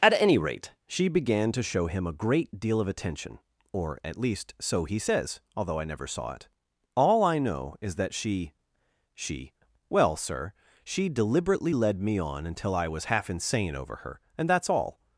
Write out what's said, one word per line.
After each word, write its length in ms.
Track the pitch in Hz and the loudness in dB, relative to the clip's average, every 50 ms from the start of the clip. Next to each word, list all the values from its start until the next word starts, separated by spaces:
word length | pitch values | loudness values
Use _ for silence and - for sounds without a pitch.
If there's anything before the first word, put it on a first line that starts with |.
| - | 8
At 160 | 220 220 - | 8 8 8
any 200 | 208 208 160 101 | 6 6 6 6
rate, 320 | 76 73 60 - - - _ _ _ | 4 0 -4 -6 -10 -18 _ _ _
she 200 | _ - - 185 185 | _ -2 0 0 2
began 420 | 160 180 135 120 110 107 107 113 | 2 2 2 4 2 4 2 2
to 100 | 113 127 | 0 0
show 240 | 113 - - 95 85 | -4 0 0 0 0
him 220 | 82 98 95 90 | 0 -2 -2 -2
a 60 | 85 78 | -4 -4
great 460 | 73 107 110 135 165 165 - - 98 | -2 0 0 2 0 0 -4 -8 -6
deal 220 | 113 110 110 110 | -2 0 2 2
of 60 | 104 | 0
attention 500 | 95 92 - - 92 76 - - - - - _ _ _ _ _ _ - | 0 -4 -4 -4 -6 -6 -6 -10 -12 -14 -16 _ _ _ _ _ _ -4
or, 260 | 98 85 78 71 - - | -4 -2 -2 -4 -6 -8
at 140 | 80 85 | -10 -6
least, 360 | - 120 127 101 - - - - - | -2 -2 -2 -2 -4 -6 -14 -12 -8
so 240 | - - - 92 80 | -4 -2 0 -2 -2
he 160 | - 101 107 | -2 -4 -4
says, 400 | - - 220 - 67 - - - _ _ _ | 0 0 0 0 0 -4 -10 -12 _ _ _
although 240 | - 101 85 80 78 | -6 -4 -2 -2 -4
I 60 | 78 | -4
never 220 | 80 78 - 67 | -4 -6 -8 -8
saw 260 | 67 - - 60 58 65 | -8 -8 -8 -6 -8 -10
it. 160 | - - _ _ _ _ _ _ _ _ _ _ | -12 -16 _ _ _ _ _ _ _ _ _ _
All 260 | 123 135 180 220 226 208 | 4 4 6 6 6 4
I 140 | 175 165 | 4 4
know 380 | 151 135 113 80 67 65 71 - - | 2 2 0 0 -2 -4 -8 -8 -6
is 160 | 110 101 82 | -6 -6 -2
that 180 | 92 95 85 - | -2 -2 -2 -2
she 380 | - - 110 101 92 85 78 _ _ _ _ _ _ _ _ _ _ _ _ _ | -4 -2 -2 -2 -2 -2 -6 _ _ _ _ _ _ _ _ _ _ _ _ _
she 400 | - - - 78 64 65 - _ _ _ _ _ _ _ _ | -10 -8 -8 -6 -8 -8 -14 _ _ _ _ _ _ _ _
well, 260 | - 202 143 85 78 | 4 4 4 4 2
sir, 380 | - - - 78 64 73 92 _ _ _ _ _ _ _ | -2 -6 -6 -6 -6 -6 -8 _ _ _ _ _ _ _
she 240 | - - - 190 | -6 -2 -2 -2
deliberately 680 | 185 143 117 107 107 120 175 175 185 196 - - 165 | 0 2 2 2 4 4 2 2 2 0 0 0 0
led 280 | 170 123 113 107 104 90 | 2 2 2 2 2 2
me 180 | 98 107 107 | 0 0 0
on 300 | 95 85 73 69 71 80 | 0 -2 -2 -4 -6 -6
until 280 | 85 80 - - 101 95 | -6 -6 -4 -4 -2 0
I 120 | 87 85 | 0 -2
was 180 | 82 80 80 - | -2 -4 -6 -2
half 240 | - 117 107 - - | 0 -2 -2 0 -2
insane 460 | 92 85 - - - 117 101 85 71 | -6 -4 -2 -2 0 0 0 0 -2
over 220 | 67 65 58 53 | -6 -8 -8 -12
her, 240 | - - 64 - - _ _ _ | -12 -10 -14 -14 -14 _ _ _
and 120 | - 160 165 | -4 0 2
that's 200 | 180 180 - - | 2 0 2 0
all!" 300 | 185 123 73 - - _ _ _ _ | 0 0 0 -2 -8 _ _ _ _